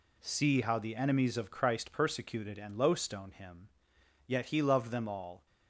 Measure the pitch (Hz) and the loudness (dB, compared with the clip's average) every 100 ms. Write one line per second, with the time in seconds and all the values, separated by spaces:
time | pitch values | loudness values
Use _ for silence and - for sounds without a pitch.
0 | _ _ - - 147 135 110 117 110 110 | _ _ -8 0 4 4 2 -2 -2 -2
1 | 139 135 127 113 110 - 127 113 - - | 2 4 2 0 -6 0 2 2 -4 -2
2 | 156 - - 117 104 101 104 104 147 175 | -2 -2 -6 -8 -6 -10 -10 2 4 4
3 | - 101 98 - 95 87 110 _ _ _ | -2 -8 -10 -14 -16 -16 -20 _ _ _
4 | _ _ - 123 - 151 143 135 117 120 | _ _ -4 -4 0 0 4 4 2 -4
5 | 110 98 87 90 _ _ | -4 -6 -8 -12 _ _